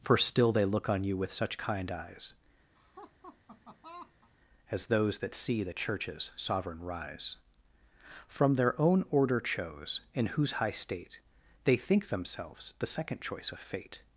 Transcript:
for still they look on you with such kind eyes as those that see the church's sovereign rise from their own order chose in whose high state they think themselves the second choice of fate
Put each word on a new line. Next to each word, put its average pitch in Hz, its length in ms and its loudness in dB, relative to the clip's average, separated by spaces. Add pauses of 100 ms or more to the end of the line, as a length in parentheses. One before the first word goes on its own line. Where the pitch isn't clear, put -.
for 120 160 6
still 117 340 4
they 107 140 4
look 104 240 0
on 98 140 2
you 98 120 0
with 92 180 -2
such - 240 0
kind 95 340 -4
eyes 90 420 -8 (2500)
as 104 160 -4
those 107 320 2
that - 160 -6
see 113 280 0
the 90 100 -6
church's - 600 -6
sovereign 87 460 -2
rise 80 560 -6 (880)
from 139 280 4
their 123 240 2
own 180 300 6
order 135 300 4
chose 78 600 -6 (120)
in 117 240 0
whose 147 160 2
high 107 180 0
state - 480 -6 (440)
they 127 140 6
think - 320 2
themselves - 720 -4
the - 80 0
second - 340 0
choice - 300 -4
of - 80 -12
fate - 420 -10 (160)